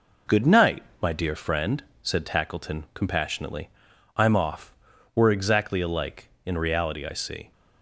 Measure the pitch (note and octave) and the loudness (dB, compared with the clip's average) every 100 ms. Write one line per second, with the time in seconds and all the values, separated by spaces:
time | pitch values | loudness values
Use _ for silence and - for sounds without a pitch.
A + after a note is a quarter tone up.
0 | _ _ - G#2+ C3 A3 D3+ - - _ | _ _ 2 4 6 6 6 0 -14 _
1 | F2 D#2+ D#2+ D#2 - D#2 E2 C#3+ - _ | -4 -2 -4 -4 -4 -2 -2 -4 -8 _
2 | - F2 D#2 E2 D#2 E2+ - D#2 D2+ - | -4 -4 -2 -2 -2 -10 -8 -8 -10 -6
3 | F#2+ F2 D2+ - D#2 D2+ D#2+ _ _ _ | -2 -2 -4 -6 -8 -8 -10 _ _ _
4 | _ - A2 G#2+ D#2 D2+ - _ _ _ | _ 2 4 4 2 -6 -18 _ _ _
5 | _ - A2+ G#2 F#2+ G#2+ - F#2 F2 E2 | _ 2 4 4 2 2 2 -2 0 -2
6 | C#2 - - _ - E2+ D#2+ E2 E2 D2 | -4 -10 -20 _ -6 -2 0 0 -2 -6
7 | D2 - - D#2 - _ _ _ | -8 -8 -8 -10 -14 _ _ _